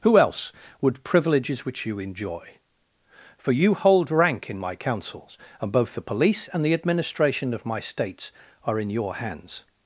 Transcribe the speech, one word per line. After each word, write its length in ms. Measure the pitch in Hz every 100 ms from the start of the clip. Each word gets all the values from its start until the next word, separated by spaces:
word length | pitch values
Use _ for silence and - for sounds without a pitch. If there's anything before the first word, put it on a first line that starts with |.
Who 160 | 220 214
else 340 | 113 - - - - -
would 220 | 135 127
privileges 600 | - 175 156 147 123 135
which 200 | 127 -
you 140 | 110 101
enjoy? 580 | 98 92 98 85 - - _ _ _ _ _ - - _
for 160 | -
you 200 | 127 196
hold 380 | 196 196 190 156
rank 400 | 160 175 110 -
in 80 | 98
my 160 | 92
councils, 600 | 90 135 110 - 82 - - - -
and 100 | 104
both 240 | 120 120
the 60 | -
police 460 | - 101 180 208 -
and 140 | 170
the 120 | 151
administration 800 | 160 175 175 - - 151 - 131
of 100 | 113
my 140 | 113 110
States 520 | - - 113 127 - _ - _
are 140 | - 110
in 120 | 104
your 240 | 110 101
hands. 480 | 87 113 78 90 - _ _